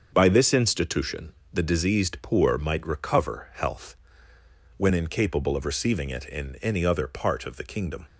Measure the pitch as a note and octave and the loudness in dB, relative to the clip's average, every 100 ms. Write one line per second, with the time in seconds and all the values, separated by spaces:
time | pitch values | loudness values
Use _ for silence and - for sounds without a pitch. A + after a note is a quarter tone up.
0 | _ F2+ F#2 G#2 C3 C3 A#2 - E2 - | _ 6 8 8 6 4 2 0 -2 -2
1 | - - E2 - - - D#2+ E2+ F#2 G#2+ | -4 -8 -12 -16 -6 -4 0 2 2 2
2 | F#2 - - G#2+ C#2 A#1+ D#2 D#2+ D#2+ D2+ | 0 -4 -2 2 2 2 -2 -2 -4 -6
3 | - C#3+ - - - - C2 - - - | 0 0 0 -10 -12 -6 -6 -6 -16 -20
4 | - - - - - - - - G2 F2+ | -20 -20 -20 -20 -20 -20 -20 0 2 2
5 | E2 - G2+ D2 C#2 C#2+ D2 - A#2+ G2 | 0 -2 0 0 0 -2 -2 -2 0 -2
6 | C#2 B1 B1+ D2 C#2 C2 A2+ G2 F2 D#2+ | -4 -8 -8 -10 -10 -6 -2 0 2 2
7 | C#2+ - G2+ C#2+ B1+ - - G#2+ F#2 - | -2 -2 -2 -2 -6 -10 -8 -6 -6 -6
8 | - | -12